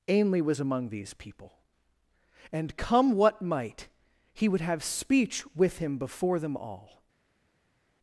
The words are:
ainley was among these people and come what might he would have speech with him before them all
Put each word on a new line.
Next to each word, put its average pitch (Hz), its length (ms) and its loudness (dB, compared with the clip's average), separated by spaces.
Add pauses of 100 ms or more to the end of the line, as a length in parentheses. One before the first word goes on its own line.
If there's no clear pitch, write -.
ainley 190 340 4
was 151 180 0
among 131 300 -2
these 101 240 -10
people - 400 -20 (960)
and 156 240 -6
come 247 380 4
what 208 280 4
might 147 460 -4 (460)
he 220 160 0
would 185 120 2
have 160 240 -2
speech - 600 0 (120)
with 180 220 2
him 147 200 -4
before 175 400 -2
them 151 180 -4
all - 460 -12 (1000)